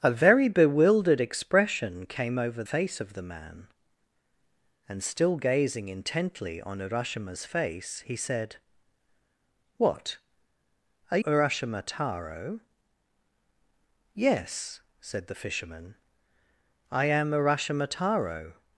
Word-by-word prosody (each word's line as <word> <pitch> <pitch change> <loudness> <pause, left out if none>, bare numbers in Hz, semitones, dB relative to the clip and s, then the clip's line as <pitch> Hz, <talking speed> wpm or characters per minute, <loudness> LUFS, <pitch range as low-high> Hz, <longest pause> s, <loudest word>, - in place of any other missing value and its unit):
A 125 - +6
very 205 - +8
bewildered 165 - +6
expression 120 - +1
came 125 +1 -3
over 120 -1 -3
face 175 - -2
of 105 -2 -9
the 95 - -10
man, 85 +1 -15 1.2
and, 95 -1 -9
still 170 - +1
gazing 130 -5 0
intently 95 - -5
on 100 0 -10
Urashima's 105 -2 -5
face, 85 +3 -4
he 125 - -8
said: 115 -2 -4 1.2
"What? - - 0 0.9
Are 175 - +3
Urashima 140 -8 +1
Taro?" 85 - -6 1.5
"Yes," 260 +4 -1 0.2
said - - -8
the - - -10
fisherman, 85 +4 -8 1.0
"I 130 +3 +1
am 150 0 +2
Urashima 145 -1 +1
Taro!" 85 - -2
125 Hz, 100 wpm, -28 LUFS, 95-155 Hz, 1.5 s, very